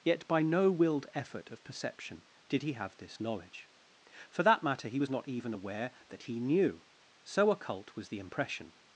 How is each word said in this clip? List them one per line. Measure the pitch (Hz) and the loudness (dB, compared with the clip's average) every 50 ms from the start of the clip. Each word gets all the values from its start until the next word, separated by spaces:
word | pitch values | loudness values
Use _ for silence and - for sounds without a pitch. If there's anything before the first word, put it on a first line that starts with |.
| _ | _
Yet | 165 170 165 - | 2 2 2 2
by | - 170 160 | 2 2 4
no | 160 156 160 185 196 196 | 4 4 4 6 6 4
willed | 185 160 170 160 156 143 - - - | 6 6 4 4 4 0 -2 -4 -6
effort | 147 127 - - 104 - - | -6 -6 -4 -10 -10 -10 -10
of | 117 - _ | -16 -14 _
perception | - 131 - - 113 - - - - - 82 _ _ _ _ _ _ | -14 -10 -6 -6 -6 -6 -8 -14 -14 -14 -14 _ _ _ _ _ _
did | 143 131 139 | -2 0 0
he | 156 139 | -2 -4
have | 113 101 95 - | -4 -8 -8 -10
this | - - 90 - - | -14 -16 -16 -8 -6
knowledge. | 110 113 110 95 85 92 - - - - _ _ - _ _ _ _ - - - - - | -4 -4 -4 -4 -6 -12 -18 -18 -18 -20 _ _ -20 _ _ _ _ -20 -20 -20 -20 -8
For | - - 170 | -4 4 6
that | 214 226 - - | 6 6 6 4
matter, | 143 135 - - | -2 -2 -2 -4
he | 113 117 | -4 -2
was | 139 143 131 | 0 0 0
not | 135 123 - 143 | 0 -4 -4 -4
even | 127 120 120 120 | -6 -4 -4 -6
aware | 110 98 95 107 104 104 120 123 - - - - | -6 -6 -6 -6 -4 -4 -4 -6 -6 -14 -18 -18
that | 95 - | -16 -14
he | - - 117 117 | -8 -6 -4 -4
knew, | 120 131 151 190 190 131 85 82 - _ _ _ _ _ _ _ | 0 2 4 4 4 4 2 -4 -16 _ _ _ _ _ _ _
so | _ - - 190 208 214 | _ -4 2 4 4 4
occult | 196 196 - - 104 95 101 - - | 4 0 -2 -6 -6 -6 -8 -12 -10
was | 117 95 - | -10 -8 -8
the | - 101 | -8 -10
impression. | 95 90 - - 139 - - - 85 78 - - _ _ _ | -8 -6 -4 -4 -2 -2 -4 -10 -10 -14 -18 -20 _ _ _